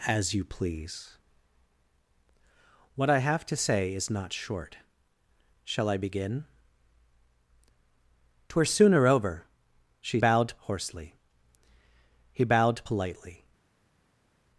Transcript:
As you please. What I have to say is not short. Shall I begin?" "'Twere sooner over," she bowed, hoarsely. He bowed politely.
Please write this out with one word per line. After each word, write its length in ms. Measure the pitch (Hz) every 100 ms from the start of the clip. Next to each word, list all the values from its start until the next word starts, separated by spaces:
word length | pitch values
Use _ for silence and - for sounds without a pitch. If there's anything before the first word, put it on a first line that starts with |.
| -
As 260 | 110 95
you 100 | 101
please. 760 | 90 - 92 80 82 - - - _ _ _ _ _ _ _ _ _ _ _ _ _ _ _ _ _
What 160 | - 135
I 80 | 143
have 260 | 135 160
to 100 | -
say 380 | 147 - 104 92
is 160 | 95 -
not 240 | 104 92
short. 440 | - - 98 78 - _ _ _ _ _ _ _ _
Shall 260 | - - 107
I 80 | 98
begin?" 480 | 98 98 98 127 151 _ _ _ _ _ _ _ _ _ _ _ _ _ _ _ _ _ _ _ _
"'Twere 160 | 170
sooner 400 | 151 - 208 165
over," 400 | 127 135 101 82 - _ _ _ _ _
she 200 | - 117
bowed, 400 | 117 113 113 -
hoarsely. 580 | - 95 - 87 76 _ _ _ _ _ _ _ _ _ _ _ _
He 140 | -
bowed 400 | 123 117 117 113
politely. 640 | - 104 92 82 92 87 _ _ _ _ _ _ _ _ _ _ _